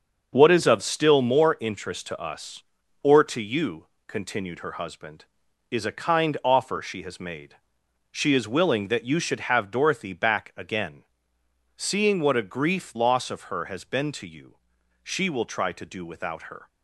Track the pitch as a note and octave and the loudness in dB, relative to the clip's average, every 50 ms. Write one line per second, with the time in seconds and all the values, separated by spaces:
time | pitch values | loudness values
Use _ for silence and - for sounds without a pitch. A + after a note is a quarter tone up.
0 | _ _ _ _ _ _ - B2 D3 D#3+ F3 E3+ - D3 A#2 G2+ - - - - | _ _ _ _ _ _ 8 8 8 10 8 6 6 4 4 4 2 -6 -4 2
1 | D3+ D#3 D3 C#3 B2+ A#2+ B2 D3 D#3+ D#3+ D#3 - A2+ A2 G#2 - - F#2+ F2 - | 4 6 6 6 4 4 4 4 4 4 2 0 -4 -6 -6 -6 -8 -10 -10 -10
2 | - - F2+ - E2 D#2 D2 - - - - - _ _ _ _ _ _ _ _ | -10 -10 -10 -8 -8 -10 -10 -10 -14 -16 -16 -18 _ _ _ _ _ _ _ _
3 | - C#3+ D3 D3+ D3 - - B2 G#2+ G2+ A#2+ D#3+ E3 G#2+ E2 D#3+ - _ _ _ | 6 8 8 8 8 4 -2 -8 -6 -4 -4 -4 -4 -4 -6 -10 -16 _ _ _
4 | _ - - G#2+ F#2+ - - A2 F#2+ F2+ E2+ - - E2+ - - F2 E2 - _ | _ -8 -8 -8 -8 -6 -6 -6 -6 -6 -8 -10 -10 -12 -8 -8 -10 -10 -10 _
5 | - D#2 D#2 D#2+ - _ _ _ _ _ _ _ _ _ B2+ A#2 G2 A2 - - | -18 -18 -18 -20 -20 _ _ _ _ _ _ _ _ _ -6 -4 -4 -6 -8 -6
6 | - - E3 D#3+ D#3+ D#3 C#3 - - B2+ C3 B2+ - - F#2+ D#2+ - - - F#2+ | -2 0 2 2 2 0 -2 -2 0 2 2 2 2 -2 -8 -8 -6 -8 -12 -10
7 | E2 F2+ - - F2+ F2 E2+ D2+ D2 C#2+ - _ _ _ _ _ _ _ _ _ | -12 -12 -12 -10 -10 -10 -10 -12 -14 -20 -20 _ _ _ _ _ _ _ _ _
8 | _ _ - - - D3+ C#3 C3 G#2+ G#2+ A#2+ D#3 F#3 E3+ B2 G#2+ G2+ F#2+ A#2 A2+ | _ _ -8 -2 0 2 2 2 0 0 0 0 2 2 2 0 0 -2 -2 -2
9 | A2+ B2 D3 E3+ - - C#3 A2 - - B2+ A#2+ G#2 G2 G#2 B2 D3 D#3 D3 - | -2 -2 -2 -2 -2 -4 -6 -6 -2 0 0 0 0 0 -2 0 2 2 0 0
10 | - G2 F#2 E2+ - A2+ G#2+ G2 - - _ - F#2 F2 A2 G#2+ G2+ D#2 D2 C#2 | -6 -12 -6 -2 0 0 0 0 -4 -10 _ -16 -8 -6 -4 -4 -4 -6 -10 -18
11 | _ _ _ _ _ _ _ _ _ _ _ _ _ _ _ - - - F#3 G3+ | _ _ _ _ _ _ _ _ _ _ _ _ _ _ _ -10 -8 -4 -2 0
12 | G#3+ G#3 G3+ F3+ D3 C#3+ C3+ A#2+ G#2 F2+ - B2 C#3+ E3 F#3+ F3+ - - - A#2 | 2 2 2 2 2 2 2 2 -2 -4 -6 -4 -2 -2 -2 -4 -6 -10 -4 0
13 | A#2 A#2+ B2+ B2+ - - A2 - - - G2+ F2 E2 F2 G2 F2+ - _ - B2+ | 2 2 2 2 -2 -6 -10 -10 -10 -8 -6 -6 -6 -8 -10 -12 -10 _ -4 -4
14 | D3 D3+ C3 - G#2 E2+ D#2 D2+ C2+ - _ _ _ _ _ _ _ _ _ _ | -4 -4 -8 -10 -14 -14 -16 -18 -20 -20 _ _ _ _ _ _ _ _ _ _
15 | _ - - - F#3+ F#3 D3 A#2+ G#2 - - - G2 F#2 F2 - - D#2+ - F#2+ | _ -8 -4 -4 -2 -2 -2 -2 -4 -4 -4 -4 -4 -4 -4 -8 -14 -14 -12 -12
16 | F2 - E2 - F#2 F2 D#2+ D#2 - - - - - _ _ _ | -12 -12 -10 -8 -8 -8 -8 -10 -12 -16 -18 -18 -20 _ _ _